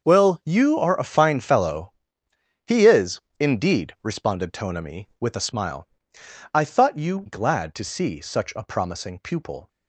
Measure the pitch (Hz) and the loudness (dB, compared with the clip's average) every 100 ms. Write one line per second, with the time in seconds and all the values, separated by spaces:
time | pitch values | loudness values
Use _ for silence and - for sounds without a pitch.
0 | 156 190 196 175 - 190 285 302 165 185 | 6 6 6 2 -2 2 2 2 0 -2
1 | - - 156 139 - 123 85 76 92 _ | 0 2 4 2 2 2 2 -4 -10 _
2 | _ _ _ _ _ _ - 233 214 156 | _ _ _ _ _ _ -2 6 6 6
3 | 90 - _ _ 147 117 170 143 78 _ | 2 -8 _ _ -2 0 2 0 -2 _
4 | 110 - 110 92 87 - 101 87 80 82 | -8 -4 -2 -2 -6 -6 -6 -6 -8 -14
5 | 101 _ 120 101 - 107 90 69 - _ | -16 _ -6 -6 -8 -6 -6 -8 -16 _
6 | _ - - - - 151 151 - 262 151 | _ -20 -20 -20 -4 -2 0 2 2 2
7 | 160 190 202 - 117 143 80 - - - | -6 -6 -8 -4 -2 -2 -4 -10 -10 -6
8 | 180 76 - 120 101 - 92 - 90 85 | -6 -6 -6 -6 -6 -12 -8 -6 -6 -8
9 | 98 90 - 170 - 67 - _ | -12 -14 -8 -8 -8 -14 -16 _